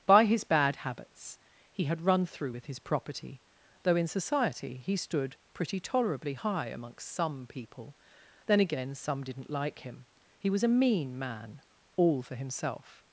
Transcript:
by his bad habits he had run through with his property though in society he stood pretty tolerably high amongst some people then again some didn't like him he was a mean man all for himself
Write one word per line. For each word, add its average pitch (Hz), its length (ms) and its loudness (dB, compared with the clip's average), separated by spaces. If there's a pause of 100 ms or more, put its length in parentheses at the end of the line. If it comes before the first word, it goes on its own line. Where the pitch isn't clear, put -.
by 208 200 10
his 214 180 2
bad 143 340 2
habits - 600 -10 (340)
he - 140 -2
had 160 160 -2
run 185 240 4
through 135 280 -6
with 120 160 -10
his 131 120 -10
property 131 600 -6 (420)
though 175 140 4
in 170 100 2
society 175 680 -2
he 190 200 -2
stood 135 400 -2 (160)
pretty 180 260 -4
tolerably 175 560 -2
high 170 320 -4
amongst 120 420 -10
some 143 380 -4
people 120 480 -12 (520)
then 208 140 6
again 139 340 -2
some 139 300 -4
didn't 131 260 -8
like 147 280 -4
him 127 280 -14 (320)
he 196 100 -2
was 196 140 2
a 233 60 4
mean 214 500 4
man 117 420 -8 (360)
all 160 260 4
for 127 160 -10
himself - 680 -6 (120)